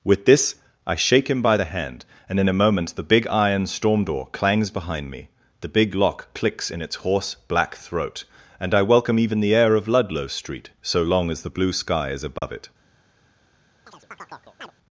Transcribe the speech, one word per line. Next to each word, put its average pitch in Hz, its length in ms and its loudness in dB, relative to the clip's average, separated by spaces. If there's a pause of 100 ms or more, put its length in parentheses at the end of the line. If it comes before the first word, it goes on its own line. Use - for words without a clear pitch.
With 98 220 2
this 139 300 6 (320)
I 87 80 -2
shake 131 340 2
him 127 140 -2
by 110 140 4
the 98 100 0
hand 73 400 -8 (240)
and 98 100 0
in 98 80 2
a 95 140 2
moment 98 340 2
the 90 80 -8
big 117 240 2
iron 101 400 0
storm 107 380 0
door 67 260 -6
clangs 101 400 0
behind 78 400 -8
me, 64 160 -14 (320)
the - 80 -10
big 107 260 2
lock 95 400 -2
clicks - 360 -4
in 82 140 -8
its - 140 -10
hoarse, 95 380 -2 (140)
black 85 260 0
throat - 500 -8 (360)
and 92 160 0
I 101 60 4
welcome 117 360 4
even 110 220 0
the 104 160 2
air 113 180 4
of 104 140 0
Ludlow 107 400 0
street - 420 -12 (120)
so - 200 -2
long 85 300 0
as 76 100 -8
the 85 80 -10
blue 92 220 -2
sky 78 380 -4
is 69 120 -8
above 71 300 -8
it. - 160 -16 (2250)